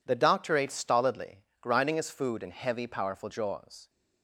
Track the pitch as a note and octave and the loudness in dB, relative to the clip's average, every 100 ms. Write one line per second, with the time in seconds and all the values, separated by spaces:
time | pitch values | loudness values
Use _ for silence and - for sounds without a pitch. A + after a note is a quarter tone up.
0 | - B2 D3+ F#3 - D3+ C3+ - - A#2+ | -2 4 4 4 2 0 0 -6 2 4
1 | C3 G2+ F2 F#2 _ _ A#2+ A#2+ C#3 D#3+ | 4 0 -12 -14 _ _ 2 2 2 0
2 | D#3 - C3+ A2 F#2 - B2+ A#2 A#2+ - | -4 -4 -4 -4 -8 -6 -4 -4 -6 -4
3 | G2 F#2+ G#2+ A#2 G2+ D#2 - - - _ | -4 -4 -8 -4 -4 -4 -10 -20 -20 _
4 | _ _ | _ _